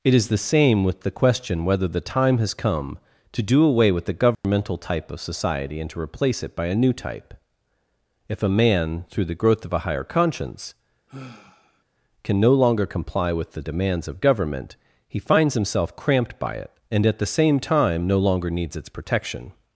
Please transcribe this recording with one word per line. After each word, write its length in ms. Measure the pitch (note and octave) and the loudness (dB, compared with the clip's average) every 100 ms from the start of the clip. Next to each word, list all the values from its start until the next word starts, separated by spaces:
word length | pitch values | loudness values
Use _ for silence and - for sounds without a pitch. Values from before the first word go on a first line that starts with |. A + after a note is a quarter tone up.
It 120 | C3+ | 4
is 140 | B2+ - | 4 2
the 80 | G#2+ | -2
same 460 | - D#3 C#3+ G#2 | 0 4 4 4
with 180 | F#2+ F2+ | 2 -2
the 100 | G2 | -8
question 520 | - C3 A#2 - E2+ | 2 2 2 -4 -2
whether 240 | F2 F#2+ F#2 | 0 0 0
the 140 | F2 | -4
time 380 | - C3 C3 B2+ | -4 0 2 2
has 160 | G#2+ | -2
come 420 | - A#2 D#2+ C#2 - _ _ _ | -2 -2 -2 -6 -12 _ _ _
to 100 | - | -8
do 200 | G2+ C3+ | 2 4
away 280 | D#3+ A#2 A2 | 4 4 4
with 140 | F2 | 2
the 120 | F2+ F2 | -2 0
governmental 640 | B2 A2+ G2 G2+ G2+ F2 | 0 2 0 0 -2 -8
type 320 | - E2+ - | -4 -4 -4
of 100 | D2+ | -12
society 580 | - D#2+ F#2 D2 C#2 D#2 | -10 -4 -2 -2 -6 -8
and 80 | D#2+ | -8
to 80 | E2+ | -8
replace 420 | D#2+ - C#3 A#2+ | -10 -2 -2 -2
it 140 | - | -8
by 100 | - | -6
a 100 | E2+ | -2
new 160 | G2+ B2+ | 2 0
type. 440 | A#2+ - A1 _ - _ _ _ _ _ _ _ _ - | 0 -8 -10 _ -20 _ _ _ _ _ _ _ _ -10
If 140 | G#2+ | -2
a 80 | G2 | 0
man, 560 | G2 A#2 F#2+ D#2+ E2 E2+ | 4 4 2 0 -4 -6
through 140 | - | -4
the 100 | F2 | -4
growth 280 | E2+ A2 A2 | 0 2 2
of 100 | - | -2
a 120 | E2+ | -4
higher 180 | F#2 C#2+ | -2 -4
conscience, 720 | C#2 E3 E3+ - C2 G1+ - _ _ _ _ C3+ B2+ A2 - _ _ _ _ _ _ _ | -2 0 0 -2 -10 -10 -18 _ _ _ _ -18 -18 -20 -20 _ _ _ _ _ _ _
can 160 | - G2+ | -2 2
no 160 | A2+ | 4
longer 320 | C3+ B2 A2+ F#2+ | 4 4 2 -2
comply 440 | F2 D#2+ F#2+ F2 | -4 -4 -2 -2
with 200 | E2+ D#2+ | -2 -4
the 100 | - | -8
demands 460 | D2+ D#2 F#2+ F2 E2 | -6 -2 -2 -2 -6
of 140 | E2+ | 0
government, 540 | C#3 A2+ D#2 C#2 - - _ _ _ | 0 2 -2 -4 -10 -18 _ _ _
he 120 | G#2 | -10
finds 340 | - D#3 D3+ | 2 2 2
himself 420 | B2+ G2+ G#2 E2+ | 0 -2 -2 -2
cramped 440 | - - C3 A#2+ - | -4 0 0 0 -6
by 160 | A1 | -8
it 160 | A1 - _ _ | -8 -14 _ _
and 160 | G#2+ | 2
at 140 | G#2+ G#2+ | 2 2
the 80 | G#2 | -2
same 320 | - D#3+ C#3 | 2 4 2
time 480 | - D#3 A2+ E2 F2 | 2 2 2 0 2
no 100 | G2 | 2
longer 320 | G2 F#2 E2+ | 2 0 -2
needs 260 | E2+ E2 | -4 -4
its 140 | E2 - | -8 -10
protection. 640 | - - A2+ - - B1 - _ | -14 -4 -4 -4 -12 -14 -20 _